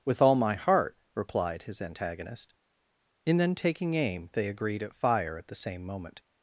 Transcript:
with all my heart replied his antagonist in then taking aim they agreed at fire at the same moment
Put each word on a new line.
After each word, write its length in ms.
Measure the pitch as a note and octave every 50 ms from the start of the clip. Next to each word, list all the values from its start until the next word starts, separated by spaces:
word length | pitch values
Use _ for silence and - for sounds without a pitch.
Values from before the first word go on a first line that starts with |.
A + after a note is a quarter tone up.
| _
with 180 | C3+ B2 -
all 140 | C#3 C3+ C3+
my 200 | C3 A#2 G#2+ G#2+
heart 420 | G#2 - - G3 F3 F2+ - - _ _ _ _
replied 480 | A2 G2+ - - G#2 F2 E2+ E2 E2 -
his 180 | - G2 -
antagonist 720 | G2 E2+ D#2+ - G2+ E2+ E2+ F2 E2+ - - F2+ - - _ _ _ _ _ _ _ _ _ _ _ _ _ _ _
in 120 | D#3+ E3
then 180 | F3 F3 F3 F3+
taking 380 | - - F3 D#3+ - F#3 E3+ D#3+
aim 360 | D#3+ D3 G#2+ F2+ F2+ F2 E2+ -
they 140 | A2+ G#2
agreed 340 | G2+ G2+ G#2 A2+ G#2+ G#2 G#2
at 140 | G#2+ G2+ -
fire 420 | - - B2 A#2 G#2+ F2 D#2+ D#2+
at 120 | E2 -
the 80 | - -
same 280 | - - A2 F#2 F2+ F2+
moment 380 | F#2 G2 G2 F2 - - - _ _ _ _